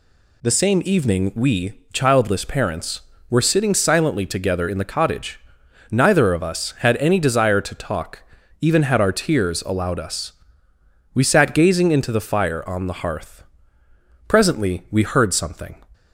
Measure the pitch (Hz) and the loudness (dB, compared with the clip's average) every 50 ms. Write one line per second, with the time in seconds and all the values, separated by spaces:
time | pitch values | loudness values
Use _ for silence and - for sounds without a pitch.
0 | _ _ _ _ _ _ _ _ - 117 120 - 180 202 202 180 - 175 196 190 | _ _ _ _ _ _ _ _ -4 -2 0 2 2 2 2 0 0 0 0 2
1 | 135 117 95 92 95 98 - 113 120 143 113 90 87 95 - - _ _ - - | 2 2 0 2 0 -2 -2 0 0 0 0 0 -2 -6 -10 -14 _ _ -8 -2
2 | 135 131 139 135 113 - - - - - - 143 120 92 78 85 - - - - | 2 4 4 4 2 2 -2 -4 -4 -6 -4 -4 -2 -2 -4 -8 -10 -10 -12 -12
3 | - - - - - - 117 123 120 - - 196 220 214 185 - - - 151 170 | -14 -20 -20 -20 -8 0 0 0 2 2 0 0 0 0 0 0 2 2 2 2
4 | 160 147 90 101 98 90 - 98 92 98 90 87 87 92 101 95 98 - - 147 | 2 0 -2 -4 -6 -4 -6 -4 -2 -2 -2 0 -2 -4 -2 -4 -6 -4 -2 -2
5 | 160 139 78 - - - - - - - - _ _ _ _ _ - - 107 113 | -2 -2 -2 -6 -8 -14 -16 -16 -20 -20 -20 _ _ _ _ _ -10 -4 0 2
6 | 139 202 208 165 120 95 87 82 82 82 82 - - - - - - 120 120 - | 4 4 4 4 4 2 0 -2 -4 -8 -8 -8 -10 -10 -8 0 0 0 2 2
7 | 143 160 190 196 156 135 117 117 110 110 101 101 98 - 101 - - - 107 87 | 2 2 2 2 2 2 2 2 2 2 2 0 0 -4 -12 -14 -8 -6 -6 -6
8 | - - - - - _ - _ _ _ - _ - 160 160 165 151 131 139 110 | -6 -8 -14 -20 -20 _ -20 _ _ _ -8 _ 0 2 2 2 2 2 2 2
9 | 104 95 92 - - - 156 131 98 87 82 - - - 95 92 90 90 90 85 | 2 0 0 -4 -2 0 0 0 0 0 -4 -6 -6 -6 -6 -4 -4 -4 -6 -6
10 | 78 - - - - - _ _ _ _ _ _ _ _ _ _ _ _ _ _ | -8 -10 -10 -12 -12 -14 _ _ _ _ _ _ _ _ _ _ _ _ _ _
11 | _ _ _ 127 139 - - 156 147 139 127 147 165 190 185 175 180 175 156 139 | _ _ _ 0 0 4 4 4 2 4 4 4 4 4 4 4 2 2 2 2
12 | 131 - 110 107 - - - 104 98 85 82 80 - - 92 92 95 92 87 - | 0 0 -4 -4 -2 -2 -2 -2 0 -2 -4 -6 -8 -8 -6 -6 -6 -6 -6 -6
13 | - 87 78 76 - - - - - _ _ _ _ _ _ _ _ _ - _ | -6 -6 -6 -8 -12 -16 -20 -20 -20 _ _ _ _ _ _ _ _ _ -20 _
14 | _ _ - _ _ - - 220 220 185 - - 104 95 90 87 - - 107 107 | _ _ -20 _ _ 2 4 4 4 4 0 -2 -2 -4 -4 -4 -8 -2 0 0
15 | 104 - - 143 117 95 - - 85 78 - - - - 82 - - _ - _ | 0 2 2 2 2 2 0 -4 -6 -6 -10 -12 -14 -16 -16 -20 -20 _ -20 _
16 | _ _ | _ _